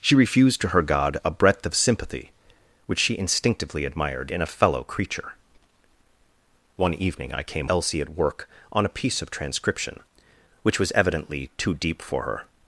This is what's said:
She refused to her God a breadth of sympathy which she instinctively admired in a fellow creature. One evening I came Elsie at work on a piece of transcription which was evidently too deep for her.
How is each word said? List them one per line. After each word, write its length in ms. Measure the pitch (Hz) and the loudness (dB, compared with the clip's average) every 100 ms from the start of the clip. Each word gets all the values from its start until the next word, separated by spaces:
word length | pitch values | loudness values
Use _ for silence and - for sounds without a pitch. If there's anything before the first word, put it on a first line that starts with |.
She 140 | - | 6
refused 440 | 139 120 127 131 - | 6 6 6 6 4
to 80 | 92 | 2
her 120 | 92 | 2
God 380 | 76 73 73 73 | 4 2 2 0
a 80 | 87 | -4
breadth 340 | 80 98 - 87 | 4 4 4 -4
of 80 | |
sympathy 580 | - - 113 - 67 - _ _ _ _ _ - | 0 2 0 -2 -10 -12 _ _ _ _ _ -6
which 120 | - | -2
she 200 | - 120 | -2 -2
instinctively 640 | 95 - 120 107 76 76 | -2 0 0 0 -4 -4
admired 460 | 69 78 73 64 67 | -6 -2 -4 -4 -6
in 100 | 87 | -4
a 60 | 80 | -4
fellow 360 | - 98 65 | 2 2 2
creature. 520 | - - 92 - - - _ _ _ _ _ _ _ _ _ _ _ _ _ | -6 -6 -6 -8 -12 -20 _ _ _ _ _ _ _ _ _ _ _ _ _
One 200 | - 92 | -2 0
evening 360 | 80 92 - 67 | 2 -2 -2 -8
I 120 | - | -8
came 240 | - 80 82 | -6 -4 0
Elsie 320 | 90 - 78 | 0 0 -4
at 80 | 71 | -6
work 400 | 78 76 - - - - | -2 -2 -2 -18 -20 -4
on 120 | 104 | -2
a 100 | 101 | -2
piece 260 | - - - | -2 -4 -4
of 80 | - | -8
transcription 720 | - 71 - - - - - _ _ _ _ _ _ | -8 -6 -2 -2 -2 -8 -10 _ _ _ _ _ _
which 160 | 107 - | -2 0
was 120 | 95 | 2
evidently 580 | - 92 80 76 71 67 - | 4 2 0 -6 -10 -10 -4
too 180 | - | -4
deep 260 | 78 82 76 | -2 -2 -4
for 220 | - 67 | -6 -4
her. 200 | 62 52 - _ | -4 -8 -10 _